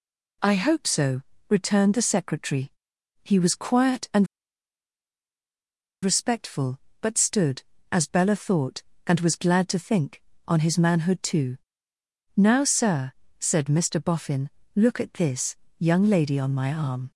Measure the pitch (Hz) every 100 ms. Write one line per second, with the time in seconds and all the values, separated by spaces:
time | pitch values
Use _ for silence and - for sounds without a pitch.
0 | _ _ _ _ 202 196 233 320 - -
1 | 139 131 - - _ 202 - 208 196 220
2 | - 196 - 151 - 139 135 _ _ _
3 | _ _ - 196 175 - - 247 262 254
4 | - 208 190 _ _ _ _ _ _ _
5 | _ _ _ _ _ _ _ _ _ _
6 | 196 - - 233 - - 131 131 - _
7 | 220 226 - 214 156 127 _ - _ 190
8 | - 180 190 208 - 175 131 - - -
9 | - 175 170 - 175 180 180 180 - 208
10 | 139 - _ - - 165 160 165 170 170
11 | 165 185 - 170 131 131 _ _ _ _
12 | _ _ _ - 202 254 285 - 220 156
13 | 131 - - _ - 170 139 151 170 165
14 | 180 165 - 135 139 - - - 240 -
15 | 226 - 160 127 - - - _ 165 170
16 | 208 190 147 139 135 135 131 160 139 127
17 | 127